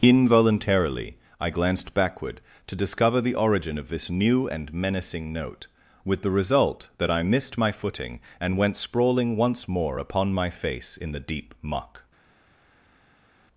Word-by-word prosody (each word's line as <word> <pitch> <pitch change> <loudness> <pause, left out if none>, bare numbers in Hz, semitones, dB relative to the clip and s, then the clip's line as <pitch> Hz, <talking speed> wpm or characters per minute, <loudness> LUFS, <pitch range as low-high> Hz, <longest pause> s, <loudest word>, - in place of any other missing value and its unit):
Involuntarily 115 - +5 0.2
I - - -2
glanced 90 +2 0
backward - - -2 0.2
to - - -8
discover 115 +5 +2
the 125 +1 0
origin 95 -8 +1
of 75 - -9
this 80 -1 -6
new 115 +9 +2
and 75 -1 -8
menacing 90 -3 -3
note 80 -2 -8 0.4
with 95 0 -2
the 100 - 0
result 95 0 +2
that 85 0 0
I 85 0 +1
missed 120 +8 +1
my 110 -2 +2
footing - - -7 0.2
and 90 +1 -1
went 100 0 +2
sprawling 120 -1 +2
once 120 +1 +1
more 90 -3 -2
upon 95 0 -1
my 90 -1 -1
face 85 -8 -5
in 80 -4 -8
the 75 - -6
deep 75 +1 -8
muck. 75 -1 -8
95 Hz, 150 wpm, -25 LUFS, 85-115 Hz, 0.4 s, Involuntarily